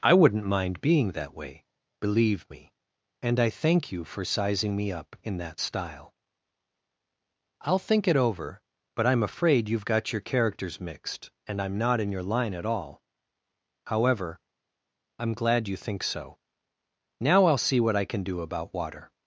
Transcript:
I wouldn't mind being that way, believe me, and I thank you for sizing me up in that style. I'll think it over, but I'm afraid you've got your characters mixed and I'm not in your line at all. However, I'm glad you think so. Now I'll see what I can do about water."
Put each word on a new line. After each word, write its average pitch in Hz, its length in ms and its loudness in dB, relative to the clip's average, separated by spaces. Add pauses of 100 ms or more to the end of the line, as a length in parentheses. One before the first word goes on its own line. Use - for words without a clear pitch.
I 127 120 6
wouldn't 107 300 6
mind 95 360 0
being 139 300 2
that 76 240 -8
way, 71 300 -12 (340)
believe 104 500 2
me, - 240 -18 (480)
and 120 180 0
I 117 120 4
thank 165 400 0
you 87 120 -6
for 92 220 -6
sizing 101 500 -2
me 101 160 -2
up 85 300 -10
in 101 160 -4
that 82 240 -8
style. 78 540 -8 (1500)
I'll 165 160 2
think 214 280 2
it 165 80 4
over, 95 460 0 (340)
but 113 100 0
I'm 123 180 4
afraid 123 440 2
you've 107 160 -2
got 110 300 0
your 107 80 -4
characters 107 580 -2
mixed - 520 -10 (160)
and 101 140 -4
I'm 98 160 -4
not 117 220 0
in 101 140 -2
your 92 100 -4
line 107 300 -2
at 87 120 -6
all. 101 360 -6 (840)
However, 110 520 0 (760)
I'm 117 160 -2
glad 117 360 0
you 95 80 -2
think 101 260 -6
so. 69 360 -8 (800)
Now 175 240 6
I'll 147 160 4
see 131 180 2
what 113 160 2
I 101 100 2
can 98 200 -4
do 90 160 -4
about 82 320 -6
water." - 400 -8 (140)